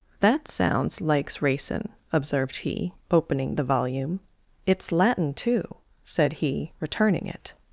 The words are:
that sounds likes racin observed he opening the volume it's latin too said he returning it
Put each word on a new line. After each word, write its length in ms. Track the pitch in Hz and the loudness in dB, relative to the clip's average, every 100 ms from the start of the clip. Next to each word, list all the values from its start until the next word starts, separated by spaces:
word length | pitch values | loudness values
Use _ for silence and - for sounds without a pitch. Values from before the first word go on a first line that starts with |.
| _ _ | _ _
that 280 | 202 294 - | 4 4 -2
sounds 520 | - 180 113 139 - | 0 0 2 -2 -2
likes 420 | 160 147 143 - | 0 0 0 -2
racin 480 | 147 139 - - - - _ | 0 0 -2 -4 -6 -12 _
observed 460 | 156 139 143 135 - | -2 0 -2 -2 -4
he 340 | - - 175 - _ | -6 -4 -6 -8 _
opening 440 | 170 - 139 135 | 2 2 -2 0
the 80 | 139 | -2
volume 560 | 131 131 127 131 139 190 _ _ _ _ | 0 0 0 -2 -4 -6 _ _ _ _
it's 260 | - - - | -2 -2 0
latin 420 | 165 208 214 151 | 2 4 4 -2
too 420 | 139 233 240 - - _ _ | 0 0 0 -2 -14 _ _
said 300 | - - 143 | -6 0 0
he 380 | 151 147 143 147 - | 2 -2 -2 -6 -8
returning 480 | 156 - 214 180 - | -8 0 2 2 -2
it 260 | - - - _ | -12 -16 -20 _